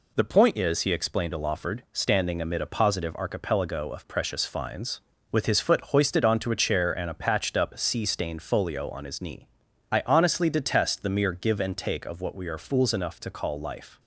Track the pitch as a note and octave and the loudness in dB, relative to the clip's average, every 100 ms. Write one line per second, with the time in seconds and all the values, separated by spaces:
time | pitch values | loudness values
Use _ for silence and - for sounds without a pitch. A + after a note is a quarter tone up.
0 | _ - G#2 F#3+ A#3 A2 F2+ E2 G2 E2+ | _ -2 4 6 6 4 0 0 0 0
1 | - G2+ E2+ D#2 D2+ D2+ E2 A2+ _ - | -2 -2 -2 -2 -4 -2 -4 -6 _ -4
2 | - G2+ F2+ E2+ E2 E2+ D2+ - G#2+ F#2+ | 2 2 2 -2 -2 -2 -4 2 2 4
3 | E2 - F#2+ F2 - G#2 F2 D#2+ D2+ - | -4 -4 -6 -6 -2 0 0 -4 -6 -8
4 | - F#2+ - D2 - - B1 C2 A#2 - | -4 -4 -4 -6 -6 -6 -6 -8 -8 -10
5 | _ _ _ A2+ - G#2+ - D#3+ - C#3 | _ _ _ 0 2 0 2 0 4 2
6 | D3 E3 A2+ A2+ A#2+ A2+ - G2 F2 F2 | 4 2 4 2 0 0 2 2 2 0
7 | F2 D#2+ - G#2+ - G2+ E2+ - - A#2 | -4 -2 0 0 0 0 0 -2 -4 -2
8 | G#2+ - E2+ D#2+ - A2+ F2+ C#2 C#2+ C2 | -2 -2 -4 -6 0 0 2 -2 -6 -6
9 | C#2+ - E2+ - - _ _ _ _ A2 | -10 -8 -8 -8 -16 _ _ _ _ -2
10 | - D3+ E3+ - E3+ D3+ C#3+ B2 E2+ - | 4 4 4 2 0 0 2 2 2 -2
11 | G2 G2+ G2 F2 A2 G2+ F#2+ F#2 - D#2 | 0 2 2 2 0 2 0 -2 -4 -4
12 | - F2+ F#2 F#2+ F2 D#2+ - C3 B2 G#2 | -6 -6 -6 -4 -6 -6 -2 2 2 0
13 | E2+ - - - E2+ D2 D2 B1+ - - | -4 -6 -10 -4 -4 -2 -6 -8 -12 -20